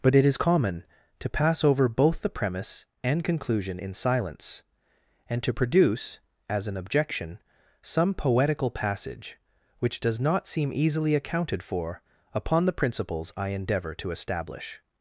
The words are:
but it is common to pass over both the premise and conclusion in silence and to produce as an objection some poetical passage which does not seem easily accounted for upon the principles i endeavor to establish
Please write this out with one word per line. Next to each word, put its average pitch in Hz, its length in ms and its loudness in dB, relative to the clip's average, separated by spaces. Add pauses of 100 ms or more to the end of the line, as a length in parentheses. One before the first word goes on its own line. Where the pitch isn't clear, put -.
but 131 140 6
it 135 100 8
is 139 120 4
common 113 500 2 (340)
to - 100 -4
pass 160 340 0
over 139 260 6
both 147 320 4
the - 80 -4
premise - 560 -4 (180)
and 147 200 0
conclusion 101 560 -2
in 95 140 -6
silence 117 680 -2 (680)
and 120 140 -2
to 127 100 0
produce 123 680 2 (300)
as 101 180 -2
an 98 100 -6
objection 92 640 -4 (420)
some 180 320 0
poetical 139 580 0
passage - 680 -6 (420)
which - 200 -2
does 113 200 0
not 156 280 0
seem 147 260 -2
easily 151 420 2
accounted 151 460 -2
for 87 400 -6 (320)
upon 165 320 2
the 185 80 2
principles 90 640 -2
i 98 120 -4
endeavor 95 460 -2
to - 160 -6
establish 82 680 -6 (200)